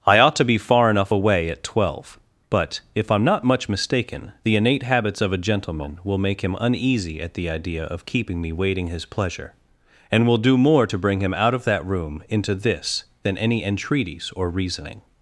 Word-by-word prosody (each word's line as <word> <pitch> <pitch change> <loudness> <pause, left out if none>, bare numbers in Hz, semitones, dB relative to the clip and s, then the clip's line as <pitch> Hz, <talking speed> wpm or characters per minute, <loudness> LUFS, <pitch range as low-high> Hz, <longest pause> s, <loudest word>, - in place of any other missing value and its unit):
"I - - +8
ought 150 - +8
to 145 - +4
be 120 -2 +4
far 115 +3 +4
enough 100 -1 +2
away 100 -5 +2
at 85 - -8
twelve; - - -3 0.3
but, - - -1 0.2
if 110 +1 -1
I'm 105 +2 +3
not - - +3
much 130 -1 +2
mistaken, 110 +4 -2
the 110 -1 +3
innate 125 +5 +3
habits 120 -5 0
of 100 -3 0
a 90 -2 -3
gentleman 90 -8 -4
will 100 -1 -1
make 95 0 -2
him 95 -1 -2
uneasy 120 -9 -1
at 85 +1 -8
the 85 -2 -5
idea 80 0 -5
of 85 +2 -9
keeping 100 -8 -3
me 80 -1 -6
waiting 95 0 -2
his 85 -1 -7
pleasure, - - -6 0.5
and 110 +3 +4
will 120 0 +5
do 130 +4 +4
more 150 +5 +5
to 100 -4 -5
bring 100 -1 +1
him 95 -1 -1
out 115 +5 +3
of 125 - -6
that 100 - +1
room 85 -5 -5
into 105 -2 -1
this 95 - -2 0.2
than 100 -3 -1
any 110 +1 0
entreaties 100 +7 -3
or 90 -2 -3
reasoning." 90 -1 -6
100 Hz, 205 wpm, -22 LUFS, 90-115 Hz, 0.5 s, I